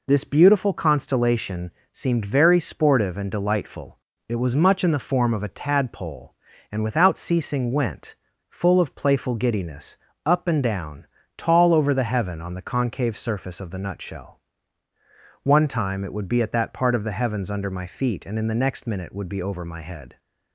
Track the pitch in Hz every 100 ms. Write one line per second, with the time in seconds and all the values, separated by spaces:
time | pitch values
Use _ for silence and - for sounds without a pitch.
0 | - 139 - 147 185 208 208 185 165 147
1 | - 127 120 120 - 90 87 _ _ -
2 | 131 120 101 131 165 180 - - 151 131
3 | 98 90 98 101 101 107 - - 67 _
4 | _ _ - 117 127 131 180 196 175 147
5 | - 131 120 110 101 - 143 143 131 -
6 | 87 67 64 _ _ - _ 107 107 151
7 | 185 196 - 170 - 143 120 139 117 -
8 | - - _ _ _ - 180 185 170 -
9 | 143 139 - 117 123 107 87 71 - -
10 | _ _ 151 175 - 156 123 98 76 73
11 | - _ _ - - 170 175 160 143 131
12 | 113 123 92 82 85 90 - 123 120 -
13 | 120 107 - 104 95 87 90 92 98 87
14 | - 76 64 _ _ _ _ _ _ _
15 | _ _ - _ 139 147 151 120 98 98
16 | 98 104 95 120 110 117 110 - 127 120
17 | 104 95 120 104 95 101 98 92 90 -
18 | 131 87 - 110 110 110 131 - - 101
19 | 85 98 92 98 92 87 85 82 80 80
20 | 65 - _ _ _